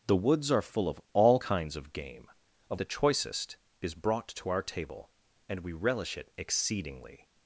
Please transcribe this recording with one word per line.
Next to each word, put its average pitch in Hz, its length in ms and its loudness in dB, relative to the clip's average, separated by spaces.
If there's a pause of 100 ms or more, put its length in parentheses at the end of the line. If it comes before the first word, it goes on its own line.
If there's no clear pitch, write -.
The 101 80 6
woods 143 360 2
are 117 100 4
full 95 280 -2
of 78 120 -6 (120)
all 117 260 8
kinds 80 380 -2
of 71 180 -10
game, 65 340 -10 (420)
of 98 120 -4
the 95 100 -4
choicest - 720 0 (240)
is 87 120 -4
brought 110 360 -2
to - 200 -8
our 95 120 2
table, - 480 -8 (400)
and 95 120 -4
we 85 120 -6
relish 101 440 -2
it - 200 -12
exceedingly. 71 920 -6 (180)